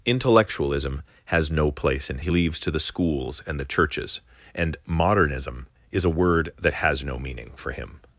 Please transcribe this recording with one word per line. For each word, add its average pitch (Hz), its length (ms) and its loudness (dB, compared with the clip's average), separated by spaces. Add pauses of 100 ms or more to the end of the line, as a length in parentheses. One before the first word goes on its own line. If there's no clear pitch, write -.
Intellectualism 73 960 2 (220)
has 80 260 0
no 76 200 2
place 67 380 -2
in 67 100 -6
he 82 120 -4
leaves 85 300 2
to - 120 -2
the 76 80 2
schools 71 680 0
and 76 120 -6
the 67 60 -6
churches, - 560 -2 (320)
and" 82 240 -2 (100)
Modernism" 78 800 0 (240)
is 90 140 0
a 87 40 6
word 82 520 2
that 82 140 2
has 71 280 0
no 67 140 -6
meaning 62 380 -10
for - 160 -10
him. 55 300 -12 (180)